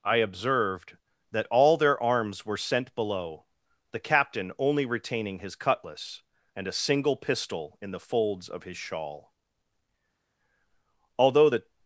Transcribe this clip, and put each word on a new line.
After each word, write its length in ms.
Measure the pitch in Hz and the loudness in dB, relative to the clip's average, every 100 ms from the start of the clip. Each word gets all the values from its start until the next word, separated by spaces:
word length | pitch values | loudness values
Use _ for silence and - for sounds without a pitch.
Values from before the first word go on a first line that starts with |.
I 140 | - 117 | 2 2
observed 800 | 107 92 117 131 101 92 - - _ _ _ | 2 -2 0 0 0 -4 -12 -20 _ _ _
that 160 | 107 - | -6 2
all 260 | 120 147 160 | 6 6 6
their 240 | 147 139 | 4 4
arms 440 | 120 123 107 95 | 2 2 0 -6
were 120 | 107 104 | -6 -6
sent 380 | - 127 127 | -2 -2 -2
below, 500 | - 107 98 85 78 _ _ _ _ _ | -6 -4 -4 -6 -12 _ _ _ _ _
the 80 | 117 | -12
captain 520 | - 151 139 110 92 - | 2 2 2 -4 -8 -2
only 280 | 135 147 | 0 0
retaining 540 | 127 117 - 117 104 92 | 0 -4 -4 -6 -4 -8
his 160 | 98 | -10
cutlass 680 | - - - 82 76 - - _ _ _ | -4 0 0 -2 -14 -14 -16 _ _ _
and 120 | - 95 | -10 -6
a 60 | |
single 420 | - - 143 139 | -4 0 0 0
pistol 600 | 131 - 127 - 90 76 _ | -2 -2 -4 -4 -8 -10 _
in 100 | 101 | -12
the 80 | 90 | -12
folds 480 | - 120 107 95 87 | -4 -2 -2 -4 -10
of 160 | 90 | -14
his 140 | 90 87 | -12 -14
shawl. 560 | - 85 76 73 _ _ _ _ _ _ _ _ _ _ _ _ _ _ _ _ _ _ _ - | -10 -8 -8 -12 _ _ _ _ _ _ _ _ _ _ _ _ _ _ _ _ _ _ _ 2
Although 320 | 131 139 151 | 4 6 6
the 180 | 120 _ _ | 4 _ _